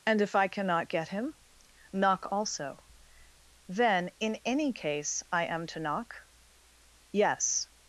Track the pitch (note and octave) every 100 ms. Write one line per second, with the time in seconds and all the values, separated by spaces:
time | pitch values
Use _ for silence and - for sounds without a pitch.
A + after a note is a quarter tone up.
0 | - A3 G#3 G3+ G3 - G3 E3+ - E3+
1 | D#3+ G3 C4+ - - - - - - F#3+
2 | G3 F#3 - G3 G#3+ - C#3+ - - -
3 | - - - - - - - F#3 A#3+ F#3
4 | F3 - A3 A3 A3+ C4+ D4 A3 D#3 D3
5 | D3 - - F3 E3+ E3 E3 D#3+ D#3 E3
6 | A#3+ - - - - - - _ - -
7 | - G3+ F#3+ C3 - - - -